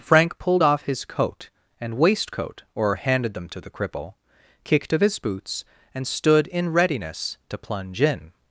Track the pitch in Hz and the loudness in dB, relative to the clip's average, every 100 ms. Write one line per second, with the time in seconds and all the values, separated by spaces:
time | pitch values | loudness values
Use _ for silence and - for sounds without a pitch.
0 | - 160 165 - - 180 156 147 - 135 | 6 4 4 -2 0 4 4 2 -2 -6
1 | - - 113 - - _ _ _ 117 117 | -6 -2 -2 -2 -20 _ _ _ -8 2
2 | 170 214 - - 82 - _ - 107 98 | 2 2 -4 -6 -8 -10 _ -2 0 0
3 | 131 131 120 98 87 92 - - 101 - | 0 0 -2 -6 -10 -12 -14 -6 -6 -6
4 | 80 _ _ _ _ _ - 147 - 160 | -10 _ _ _ _ _ 0 0 2 0
5 | 208 - 110 95 - - - _ _ 131 | 0 0 -4 -4 -6 -12 -12 _ _ -8
6 | 131 - 156 151 147 175 175 160 180 127 | -6 0 4 4 2 -4 0 0 0 -2
7 | 80 - - - _ 104 - 101 92 92 | -6 -8 -12 -12 _ -12 -6 -8 -6 0
8 | 151 110 80 _ _ | 0 0 -10 _ _